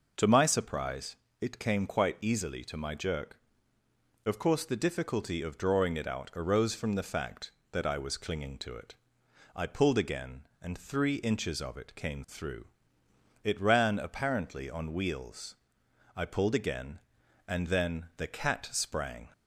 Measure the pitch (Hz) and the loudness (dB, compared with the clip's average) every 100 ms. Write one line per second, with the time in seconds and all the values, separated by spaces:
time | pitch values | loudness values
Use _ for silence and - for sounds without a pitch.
0 | _ - 104 123 151 - - 73 65 67 | _ 2 6 8 6 2 0 -4 -4 -4
1 | - - _ _ - - 117 104 95 - | -10 -16 _ _ -6 -4 0 0 2 2
2 | 95 - 107 113 82 64 64 78 76 76 | 2 2 0 0 -2 -8 -8 -6 -6 -2
3 | 92 80 - - _ _ _ _ _ _ | 0 0 -4 -14 _ _ _ _ _ _
4 | _ _ 110 104 165 156 - 117 165 170 | _ _ -4 0 2 2 0 0 0 0
5 | 160 113 - 85 80 73 95 98 92 80 | -2 -2 0 -4 -4 0 4 4 4 0
6 | 69 65 - 85 85 107 113 - 113 98 | -4 -6 -8 -4 2 4 4 0 -2 -2
7 | - 85 62 - - _ _ 90 76 71 | -2 -4 -4 -8 -16 _ _ -2 0 -2
8 | 67 - - 80 71 65 - 60 - - | -4 -6 -4 -6 -6 -8 -10 -12 -14 -20
9 | _ _ _ _ - - 87 - 143 117 | _ _ _ _ -16 -8 -6 4 6 6
10 | 82 69 65 65 - _ 87 87 - 139 | 2 -4 -6 -12 -18 _ -8 -8 -4 0
11 | 143 143 117 107 - 73 67 69 62 - | 0 0 0 0 0 -4 -6 -10 -14 -6
12 | 80 71 65 - 76 58 - _ _ _ | -6 -6 -10 -8 -8 -8 -14 _ _ _
13 | _ _ _ _ 107 101 101 117 113 104 | _ _ _ _ -2 2 6 6 6 2
14 | 73 - 139 127 80 69 67 78 80 82 | -4 -4 0 0 -2 -6 -6 -4 -4 -2
15 | 95 67 62 53 - - _ _ _ _ | -2 -2 -8 -14 -16 -16 _ _ _ _
16 | _ - 85 - 101 120 98 64 65 87 | _ -6 -2 2 2 2 0 -4 -8 -14
17 | _ _ _ _ - 90 87 92 87 82 | _ _ _ _ -4 -2 2 4 2 -2
18 | 82 - 80 - 147 117 - - - 78 | -8 -8 -8 -2 -2 -2 -4 -4 -2 -2
19 | 69 60 58 _ | -4 -8 -16 _